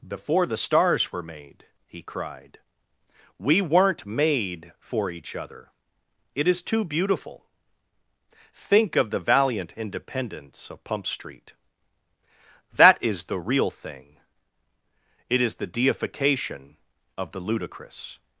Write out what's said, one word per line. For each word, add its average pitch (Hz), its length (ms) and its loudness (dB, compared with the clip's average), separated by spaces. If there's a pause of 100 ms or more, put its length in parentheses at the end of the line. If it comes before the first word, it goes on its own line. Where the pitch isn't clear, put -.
"Before 147 380 0
the 117 120 -2
stars 160 540 2
were 90 120 -6
made," 76 420 -16 (200)
he 87 160 -12
cried, 71 580 -10 (800)
"we 147 240 2
weren't 180 440 4
made 107 760 -2
for 101 320 -2
each 85 240 -12
other. 71 360 -10 (640)
It 147 140 0
is 175 140 2
too 220 220 0
beautiful. 165 640 -4 (1080)
Think 208 420 2
of 120 160 2
the 104 80 -2
valiant 120 580 2
independence 92 920 -8
of 80 140 -16
Pump 107 240 -4
Street. - 460 -10 (1200)
That 180 280 8
is 104 240 -2
the 98 140 -4
real 107 300 0
thing. 71 480 -14 (1120)
It 123 120 2
is 117 140 0
the 101 120 -6
deification 117 1080 -2 (400)
of 92 140 -6
the 98 80 -8
ludicrous." - 800 -6 (200)